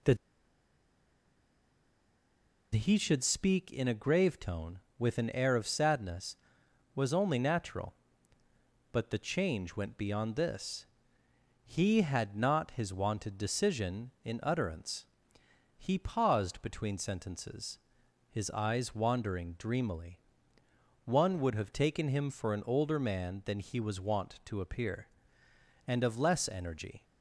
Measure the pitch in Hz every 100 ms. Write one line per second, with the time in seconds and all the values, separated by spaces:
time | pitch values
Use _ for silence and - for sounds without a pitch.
0 | - 120 _ _ _ _ _ _ _ _
1 | _ _ _ _ _ _ _ _ _ _
2 | _ _ _ _ _ _ _ 107 170 208
3 | - 143 - - 190 185 - 131 127 110
4 | 135 165 185 - - 85 80 90 _ -
5 | 117 120 117 127 131 123 107 - 151 143
6 | 95 85 - - _ _ _ _ _ -
7 | 135 170 202 127 135 170 - 90 90 _
8 | _ _ _ _ _ _ _ _ _ 117
9 | - 110 - - 190 110 87 - 101 -
10 | 101 104 110 110 165 - - - - _
11 | _ _ _ _ _ _ - - 196 220
12 | 160 135 104 104 127 151 160 - 101 95
13 | 98 107 107 98 101 - 208 139 92 98
14 | 123 _ 120 113 143 175 95 80 - -
15 | - _ _ _ _ _ _ _ - 185
16 | - - 226 120 92 - - - 107 98
17 | - 92 - 87 - - - - _ _
18 | _ _ _ 113 98 107 107 120 120 107
19 | 113 123 107 90 85 85 110 127 117 82
20 | 85 87 _ _ _ _ _ _ _ _
21 | - 131 180 180 131 110 101 - 147 -
22 | 151 139 143 - 113 104 113 131 147 156
23 | 123 95 90 98 98 101 - 123 107 95
24 | 95 104 87 - - 104 90 - 113 90
25 | - _ _ _ _ _ _ _ - 123
26 | 120 113 156 175 - 95 87 78 - -
27 | _ _